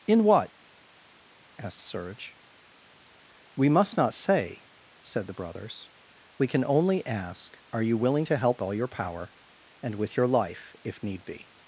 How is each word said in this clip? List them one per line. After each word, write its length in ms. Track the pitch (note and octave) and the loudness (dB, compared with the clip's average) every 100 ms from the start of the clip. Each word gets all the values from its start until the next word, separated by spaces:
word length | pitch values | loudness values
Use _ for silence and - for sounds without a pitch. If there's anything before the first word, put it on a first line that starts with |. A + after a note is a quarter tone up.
| - | 4
"In 160 | A3+ | 6
what?" 280 | G#3 F#3 F#2 - - - - - - - - - - - | 8 6 4 -12 -20 -20 -20 -20 -20 -20 -20 -20 -20 -12
asked 200 | G2+ - | -12 -8
Serge. 580 | - G2 F2+ G#2 - - - - - - - - - - - - - | -8 -8 -8 -12 -16 -18 -20 -20 -20 -20 -20 -20 -20 -20 -20 -20 -12
"We 140 | - C#3 | 2 4
must 280 | D3+ D3+ - | 6 4 2
not 160 | B2 | 0
say," 540 | - - F#3+ F#2 - - - - - | 0 2 2 0 -10 -20 -20 -20 -14
said 260 | - A#2 F#2 | -6 -6 -6
the 60 | |
brothers. 580 | F2+ F2 F#2 G#2 - - - - - - - | -10 -10 -10 -12 -14 -16 -20 -20 -20 -20 -4
"We 100 | C3 | 0
can 180 | C#3 | 0
only 400 | C3 C#3+ F3+ F#3 | 2 2 2 0
ask 540 | - G#2+ F2+ F#2 - - - | -2 -6 -6 -10 -12 -14 -8
are 120 | A2+ | -2
you 140 | A2+ A2+ | 0 2
willing 280 | B2 C#3+ | 2 2
to 140 | D#3+ C#3 | 0 2
help 260 | A#2+ B2 | 2 0
all 140 | F#2+ | -2
your 140 | G#2 B2+ | -4 -4
power 460 | - F#2 E2+ F2 - - - - - | -6 -6 -6 -10 -14 -20 -20 -20 -10
and 120 | B2 | -8
with 220 | G#2 G#2 - | -4 -2 2
your 120 | B2 | 4
life 480 | B2+ F#2 F2 - - | 2 0 -6 -18 -12
if 180 | A2+ - | -12 -8
need 220 | G#2 F#2 | -8 -8
be?" 300 | - E2+ - - | -10 -14 -16 -20